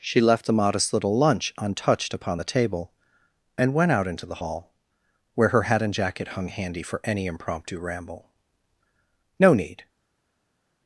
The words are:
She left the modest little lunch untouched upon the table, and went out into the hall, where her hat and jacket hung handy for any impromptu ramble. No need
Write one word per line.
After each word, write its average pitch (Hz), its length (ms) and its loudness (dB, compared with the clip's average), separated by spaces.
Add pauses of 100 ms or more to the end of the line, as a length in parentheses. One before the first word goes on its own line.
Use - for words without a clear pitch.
She - 160 2
left 113 280 4
the 110 140 2
modest 101 320 0
little 104 220 0
lunch 127 440 2
untouched 107 520 -2
upon - 280 -6
the 85 140 -8
table, 98 420 -2 (640)
and 131 160 2
went 165 180 2
out 101 160 2
into 85 180 -8
the 87 140 -10
hall, 82 380 -8 (580)
where 110 160 4
her 113 140 4
hat 110 180 2
and 107 120 -2
jacket 92 360 -4
hung 92 200 -6
handy 87 340 -8
for - 200 -8
any 101 220 -2
impromptu 82 540 -8
ramble. 87 500 -10 (1080)
No 190 160 8
need 87 280 -4 (1040)